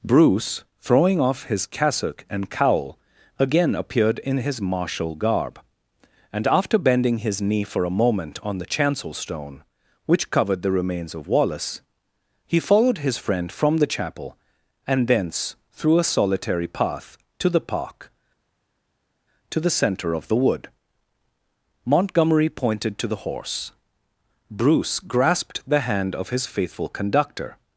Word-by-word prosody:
Bruce, - - +4 0.2
throwing 175 +7 +4
off 130 +1 0
his 100 -6 -2
cassock - - -1
and 100 -2 -5
cowl, 70 - +1 0.4
again 155 +6 +3
appeared 110 -3 +1
in 135 0 -2
his 135 -1 -3
martial 90 -4 -3
garb, 75 - -1 0.7
and 105 +1 -1
after 195 +3 +3
bending 125 - +3
his 105 -2 -3
knee 105 0 0
for 100 - -2
a 90 +3 -2
moment 105 -10 +1
on 100 -3 -4
the 90 - -7
chancel 145 0 -1
stone 70 -1 -8 0.4
which - - +2
covered 95 -3 +1
the 100 - +1
remains 90 -3 -2
of 80 -3 -10
Wallace, - - 0 0.6
he 170 - +2
followed 220 +3 +4
his 135 -4 -1
friend 90 -4 -3
from 150 +1 +1
the 150 - +4
chapel, - - -6 0.5
and 130 -3 +2
thence 95 -10 0 0.2
through 160 +2 +3
a 175 - +3
solitary 95 - 0
path - - -4 0.2
to - - +2
the - - +2
park, - - -7 1.4
to 160 - -1
the 175 +2 +1
center 90 - +1
of 80 - -7
the 110 - +1
wood. 130 +2 +1 1.2
Montgomery 160 +1 +4
pointed 110 -5 -2
to - - -2
the - - -5
horse. - - -5 0.8
Bruce - - +2
grasped 130 +9 +1
the 150 -1 +3
hand 100 -6 -2
of 95 - -6
his 130 +1 -1
faithful 90 - -4
conductor. 140 +9 -2
115 Hz, 145 wpm, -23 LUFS, 95-145 Hz, 1.4 s, Bruce